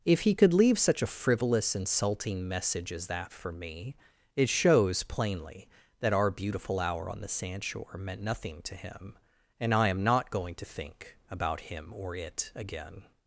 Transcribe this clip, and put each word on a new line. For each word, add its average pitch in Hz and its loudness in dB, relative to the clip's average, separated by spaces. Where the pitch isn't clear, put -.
If 170 4
he 214 4
could 190 8
leave 220 6
such - 2
a 113 0
frivolous, 120 2
insulting 98 -2
message 92 -4
as 87 -8
that 87 -6
for - -8
me 85 -10
it 131 4
shows 110 6
plainly 95 -4
that 107 2
our 101 4
beautiful 95 -2
hour 87 -2
on 90 -8
the - -8
sandshore - -6
meant 95 -8
nothing 101 -6
to - -10
him 92 -14
and 113 2
I 110 4
am 95 0
not 123 2
going 90 -4
to - -10
think - -12
about 85 -4
him 80 -12
or 92 -8
it - -8
again. 87 -10